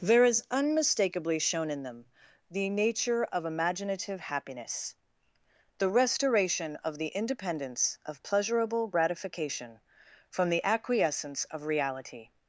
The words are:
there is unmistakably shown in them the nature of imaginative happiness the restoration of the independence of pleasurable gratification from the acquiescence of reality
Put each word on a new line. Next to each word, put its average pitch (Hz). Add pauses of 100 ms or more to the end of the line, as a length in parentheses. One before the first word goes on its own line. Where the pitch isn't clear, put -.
there 233
is 240
unmistakably 202
shown 160
in 143
them 120 (420)
the 196
nature 226
of 175
imaginative 185
happiness 135 (800)
the 190
restoration 208
of 151
the 156
independence 180
of -
pleasurable 226
gratification 160 (480)
from 180
the 170
acquiescence 190
of 151
reality 135 (180)